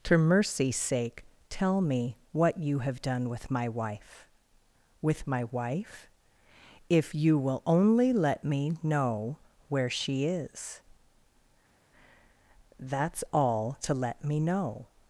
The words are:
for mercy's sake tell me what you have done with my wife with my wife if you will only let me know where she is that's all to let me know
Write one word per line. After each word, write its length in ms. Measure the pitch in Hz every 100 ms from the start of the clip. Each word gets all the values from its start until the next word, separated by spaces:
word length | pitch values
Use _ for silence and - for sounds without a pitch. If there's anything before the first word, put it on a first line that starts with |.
for 140 | - 170
mercy's 600 | 160 190 208 - 135 -
sake 460 | - 131 117 - - _ _
tell 300 | - 190 190
me 380 | 170 127 123 - _
what 240 | 156 165 -
you 220 | 147 143
have 240 | 131 123
done 260 | 135 127 123
with 220 | 120 -
my 180 | 131 120
wife 560 | 117 113 104 - - - _ _ _ _ _ _ _
with 280 | 156 156 -
my 160 | 131
wife 680 | 117 123 120 147 220 - - _ _ _ _ - - - _
if 240 | 165 -
you 240 | 151 160 151
will 260 | 131 131 -
only 480 | 170 202 226 254
let 320 | 240 151 - 143
me 320 | 143 143 165
know 580 | 156 147 127 107 113 151 - _ _
where 220 | 139 123
she 360 | - - 135 147
is 560 | 185 131 - - - _ - _ _ _ _ _ _ _ _ _ _ - - _ _ _ - _ -
that's 440 | 131 139 156 - -
all 440 | 151 131 110 113 143
to 100 | -
let 300 | 135 123 -
me 140 | 147 151
know 480 | 160 190 156 117 117 _